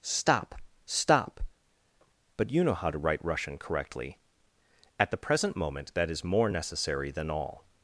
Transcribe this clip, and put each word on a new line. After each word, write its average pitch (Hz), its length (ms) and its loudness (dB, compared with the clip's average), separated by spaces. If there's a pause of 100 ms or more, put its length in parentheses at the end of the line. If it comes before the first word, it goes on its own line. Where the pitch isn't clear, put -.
Stop, - 520 2 (280)
stop! - 580 2 (920)
but 110 140 0
you 156 140 2
know 147 100 4
how 85 160 -2
to 78 80 -2
write 78 260 0
Russian 76 360 -4
correctly? 71 580 -4 (800)
At - 140 2
the 110 60 -2
present 170 380 0
moment 73 380 -4
that 85 160 2
is 80 140 -6
more 101 260 4
necessary 73 640 -2
than 78 200 -4
all." 76 360 -6 (180)